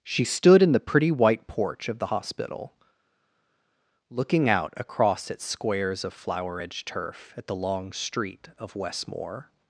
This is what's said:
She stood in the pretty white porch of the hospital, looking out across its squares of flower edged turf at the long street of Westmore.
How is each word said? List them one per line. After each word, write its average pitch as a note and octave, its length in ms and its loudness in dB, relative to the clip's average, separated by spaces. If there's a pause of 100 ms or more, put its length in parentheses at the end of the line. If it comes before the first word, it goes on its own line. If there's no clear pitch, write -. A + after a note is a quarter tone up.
She - 220 0
stood F#3 380 8
in F3 100 6
the B2+ 80 4
pretty D#3 320 2
white A2+ 340 4
porch - 440 -6
of A#2 100 -8
the G2+ 80 -4
hospital, - 680 -8 (1400)
looking C3+ 380 2
out F#2 280 2
across - 540 0
its - 140 -8
squares G2 600 -4
of - 80 -6
flower F2+ 480 -6
edged F2 300 -10
turf - 480 -10
at - 100 -14
the G2+ 80 -4
long F#2+ 380 -4
street - 560 -8 (100)
of G#2+ 160 -12
Westmore. F#2 760 -8 (200)